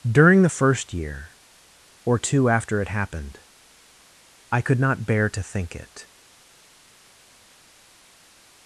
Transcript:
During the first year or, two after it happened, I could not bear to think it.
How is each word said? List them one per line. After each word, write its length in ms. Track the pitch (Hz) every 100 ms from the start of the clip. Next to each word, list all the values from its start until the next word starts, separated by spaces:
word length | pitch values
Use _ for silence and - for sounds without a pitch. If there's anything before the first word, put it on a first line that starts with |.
| 120
During 320 | 117 165 190
the 80 | 180
first 460 | - 135 131 -
year 420 | 87 76 71 78 - - - _ - _ _ -
or, 120 | 120
two 300 | - 143 127
after 320 | 113 - 104
it 80 | 92
happened, 520 | 104 101 82 71 - - - _ _ - - _ _ _ _ _
I 120 | 120
could 180 | - 123
not 260 | 135 120 113
bear 220 | 110 107
to 160 | -
think 320 | - 101 85 -
it. 320 | - - - - _ _ _ - _ _ _ _ - _ _ _ _ _ _ _ _ _ _ _ _ _ _ _